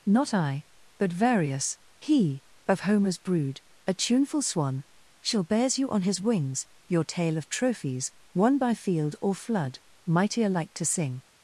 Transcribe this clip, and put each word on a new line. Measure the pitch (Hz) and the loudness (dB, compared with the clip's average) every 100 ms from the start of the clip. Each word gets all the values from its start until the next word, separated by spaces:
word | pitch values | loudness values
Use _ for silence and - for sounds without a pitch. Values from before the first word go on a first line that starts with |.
Not | - 220 285 | 4 2 4
I, | 202 147 135 - - - _ | 0 0 -2 -8 -20 -20 _
but | 196 | -4
Varius: | 175 240 226 147 135 - - - _ | 2 2 2 0 -2 -4 -8 -16 _
he, | - 302 170 135 - - - | 0 2 2 -2 -10 -8 -2
of | 196 | 0
Homer's | 180 214 196 175 | 2 2 2 -2
brood | - 180 135 139 - - - | -2 -2 -2 -6 -16 -8 -6
A | |
tuneful | 185 - 247 277 302 | -4 0 2 2 -2
swan, | - 175 139 131 - - - _ | -2 -2 -2 -4 -8 -20 -20 _
shall | - 226 | -4 -2
bears | 170 214 254 254 | 0 2 2 0
you | 269 | 0
on | 214 | 0
his | 185 185 | 0 0
wings, | 208 214 135 131 - - - | 0 0 -2 -6 -10 -20 -2
Your | 170 | -2
tale | 156 - 165 160 | 0 -2 0 -2
of | - | -4
trophies, | - 254 226 143 127 - - - | -2 -2 -2 -4 -6 -8 -12 -6
won | 175 226 277 | 2 4 4
by | 247 | 2
field | 214 - 165 151 - | 0 0 0 0 -2
or | 202 | -4
flood, | 190 - 214 135 - - - - | -4 -2 -2 -2 -8 -20 -10 0
Mighty | 165 208 - | 2 2 0
alike | 214 180 156 | 0 0 -4
to | - 160 | -6 -4
sing. | - 143 127 _ _ | -2 -4 -6 _ _